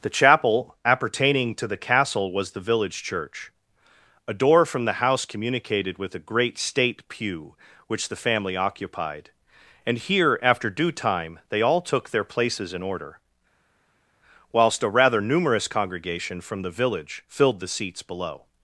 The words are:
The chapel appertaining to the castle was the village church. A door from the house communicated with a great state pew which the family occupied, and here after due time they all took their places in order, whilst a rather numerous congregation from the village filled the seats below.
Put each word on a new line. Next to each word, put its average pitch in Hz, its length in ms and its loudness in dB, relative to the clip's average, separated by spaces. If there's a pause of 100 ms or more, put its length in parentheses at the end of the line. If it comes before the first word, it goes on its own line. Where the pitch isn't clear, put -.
The - 80 -4
chapel 131 720 6
appertaining 127 720 2
to 120 120 -6
the 101 100 -6
castle 120 540 0
was 92 200 -4
the - 80 -10
village 101 440 -2
church. - 480 -10 (760)
A 117 60 -6
door 151 320 6
from 127 200 -4
the 107 80 0
house 127 320 0
communicated 107 760 -4
with 95 160 -8
a 90 40 -8
great 117 380 -2
state - 500 -2
pew 90 480 -10 (300)
which - 240 -6
the 104 60 -8
family 101 420 -2
occupied, 87 720 -6 (560)
and 120 140 -2
here 170 420 2
after 120 300 4
due 160 200 -2
time 85 460 -4 (120)
they 107 120 -2
all 151 200 2
took - 280 -4
their 107 140 -2
places 110 500 -4
in 90 80 -8
order, 90 380 -10 (1300)
whilst 113 320 4
a 107 60 0
rather 117 320 4
numerous 127 480 0
congregation 90 720 -4
from 98 200 -8
the 92 100 -6
village 101 540 -4
filled 135 320 2
the 90 100 -10
seats - 360 -8
below. 87 400 -8 (200)